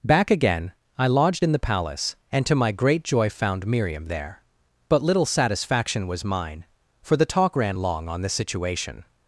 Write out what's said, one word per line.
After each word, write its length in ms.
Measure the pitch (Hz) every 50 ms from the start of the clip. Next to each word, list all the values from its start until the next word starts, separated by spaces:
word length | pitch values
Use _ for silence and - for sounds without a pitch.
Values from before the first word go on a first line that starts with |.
| -
Back 280 | - 151 175 202 -
again, 400 | 220 160 139 104 87 82 85 87 - _ _ _ _
I 80 | - 131
lodged 400 | 127 123 139 151 180 180 - 180
in 80 | 160
the 160 | 151 139 -
palace, 480 | - 107 92 85 76 71 - - - - _ _ _
and 160 | - 135 131
to 80 | - 156
my 160 | 135 120 113
great 320 | 104 95 123 135 151 165 -
joy 260 | - 143 120 110 107
found 380 | - - 113 101 95 92 92
Miriam 400 | 107 120 120 107 90 76 76 78
there. 340 | 80 85 78 73 73 - - _ _ _ _ _ _ _ _ _
But 160 | _ 160 143 147
little 220 | 165 185 190 160
satisfaction 840 | - - 160 131 117 104 - - - 135 120 117 - - 117 95
was 160 | 90 90 87 -
mine, 420 | 101 95 92 85 80 78 78 - _ _ _ _ _ _ _
for 160 | _ - 160
the 80 | 139 156
talk 340 | - - 190 185 180 -
ran 220 | 143 113 101 95
long 320 | 92 92 92 82 78 82 82
on 140 | 85 87
the 60 | 92 95
situation. 760 | - - - - - 92 87 90 90 - - - - - - _ _ _ _